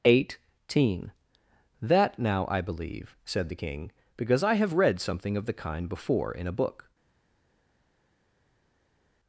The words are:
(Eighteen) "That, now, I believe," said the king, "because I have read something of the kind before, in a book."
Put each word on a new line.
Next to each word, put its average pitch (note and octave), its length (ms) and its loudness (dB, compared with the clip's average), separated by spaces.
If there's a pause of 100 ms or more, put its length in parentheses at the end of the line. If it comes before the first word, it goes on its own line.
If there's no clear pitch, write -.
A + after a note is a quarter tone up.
(Eighteen) A#2+ 1040 2 (680)
"That, F3+ 400 2
now, G2+ 300 0
I F#2+ 140 0
believe," E2 640 -8
said F2 240 -4
the E2+ 120 -8
king, D#2 320 -8 (240)
"because B2 280 0
I G#3+ 100 2
have G#3 220 0
read D3+ 260 4
something G2+ 380 -4
of G2+ 80 -4
the A2+ 80 -4
kind E2 340 -6
before, E2 460 -4
in F2 140 -8
a F2 100 -6
book." - 320 -6 (2500)